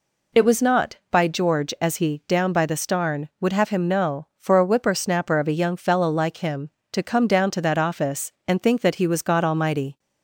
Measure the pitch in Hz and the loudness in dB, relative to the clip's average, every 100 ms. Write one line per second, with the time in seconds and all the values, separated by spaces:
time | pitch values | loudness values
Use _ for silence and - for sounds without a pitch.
0 | _ _ _ 226 226 226 254 247 - - | _ _ _ 2 4 2 2 2 -2 -10
1 | _ 180 175 160 180 156 143 - 170 - | _ 0 0 0 0 0 -2 -4 -4 -2
2 | 160 147 - 180 185 175 160 156 - 180 | -2 -4 -2 0 0 0 -2 -4 -2 -2
3 | 170 147 151 _ 185 190 214 196 175 190 | -2 -4 -8 _ -2 0 0 0 0 0
4 | 175 139 - _ - 190 185 240 233 185 | 0 -4 -10 _ 2 4 4 2 0 -2
5 | - 175 - 156 151 156 175 175 - 180 | -2 -2 0 0 0 0 -2 -2 0 2
6 | 170 156 160 - 165 143 147 _ _ - | 2 0 -2 -2 -6 -6 -10 _ _ -6
7 | - 240 233 185 196 185 165 156 160 - | -2 0 2 2 2 0 0 0 -2 -2
8 | 143 147 - _ - 185 233 240 185 - | -4 -4 -10 _ -4 0 2 2 0 0
9 | 175 165 - 170 165 160 160 147 135 - | 0 0 0 0 0 0 0 -2 -6 -10
10 | _ _ | _ _